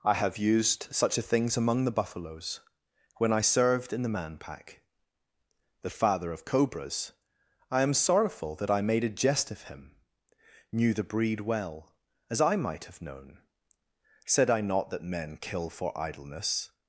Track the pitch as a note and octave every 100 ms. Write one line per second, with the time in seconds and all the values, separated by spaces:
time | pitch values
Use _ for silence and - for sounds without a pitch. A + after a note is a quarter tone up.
0 | G#2+ G2 G2 G2 G#2 A2+ A2 - - -
1 | A#2 - - A#2 A#2 A#2+ A#2 A#2+ B2+ A2
2 | G2 F2+ E2 D#2+ - - _ _ _ _
3 | _ _ A2+ A2 G#2 - B2 B2+ B2 A2+
4 | B2 G#2 D#2+ D#2+ - D2+ - - _ _
5 | _ _ _ _ _ _ _ _ F2+ -
6 | G#2+ F#2 E2+ E2 - C3 C#3+ D#2 C#2 -
7 | - _ _ _ _ _ _ C3 C#3 C#3
8 | - F#3 A3 - D#2 D#2 G2+ G2+ G#2 A2+
9 | A2+ G2 C3 C#3+ - G2+ - C2+ C#2 _
10 | _ _ _ _ _ - _ A2+ A#2 G#2+
11 | G2+ G#2+ A2+ G#2+ G#2 A2 F#2 D#2 - _
12 | _ _ _ A#2 D#3 G3+ A2 D#2 - -
13 | E2 C2+ C2+ F2+ _ _ _ _ _ _
14 | _ _ - - A#2+ A2+ G2+ F#2+ - E2+
15 | E2+ F2 D2+ D2+ - F#2 E2 - F2+ -
16 | D#2+ C#2+ C#2 D2+ - - - _